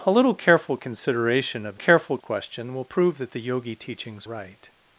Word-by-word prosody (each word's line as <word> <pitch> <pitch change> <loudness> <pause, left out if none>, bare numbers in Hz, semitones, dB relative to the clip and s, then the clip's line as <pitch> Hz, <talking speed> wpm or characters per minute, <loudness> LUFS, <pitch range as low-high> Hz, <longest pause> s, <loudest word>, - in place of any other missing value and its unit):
A 190 - +4
little 245 +4 +5
careful 170 -4 +4
consideration 120 -1 -1
of 105 0 -11
careful 165 - +4
question 120 +2 -7
will 130 -1 -6
prove 180 +1 +1
that 130 -2 -8
the 120 - -8
Yogi 120 -1 -5
teachings 110 -3 -11
right. 105 -3 -13
125 Hz, 170 wpm, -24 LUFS, 115-160 Hz, -, little